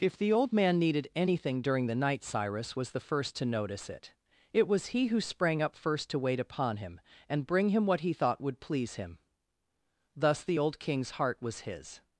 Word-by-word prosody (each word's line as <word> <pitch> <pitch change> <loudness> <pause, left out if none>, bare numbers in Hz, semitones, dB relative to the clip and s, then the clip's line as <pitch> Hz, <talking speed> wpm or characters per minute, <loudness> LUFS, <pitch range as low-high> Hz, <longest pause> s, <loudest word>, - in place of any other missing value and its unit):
If 190 -1 +1
the 210 +1 +3
old 245 +3 +4
man 190 -5 +5
needed 155 -4 +1
anything 165 -7 +1
during 130 -1 +1
the 115 - -1
night 140 +2 0
Cyrus 105 +2 -4
was 130 -2 -5
the 130 - -4
first 145 -4 -2
to 135 - -3
notice 105 -4 -3
it, - - -13 0.4
it 225 0 +6
was 195 -2 +1
he 250 +1 +1
who 230 -1 +2
sprang 170 -5 +1
up 155 - 0
first 155 -2 -2
to 150 - 0
wait 130 -2 0
upon 125 -3 -2
him, 90 -4 -12 0.3
and 145 0 -2
bring 185 +7 +3
him 215 +1 +4
what 185 -3 +3
he 175 0 -1
thought 125 -6 +1
would 135 -2 -5
please 130 -8 -3
him. 90 -4 -10 1.0
Thus 150 0 +3
the 170 -4 +1
old 150 +1 0
king's 135 -6 -3
heart 125 - -1
was 115 -5 -6
his. - - -11
145 Hz, 210 wpm, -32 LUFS, 125-180 Hz, 1.0 s, it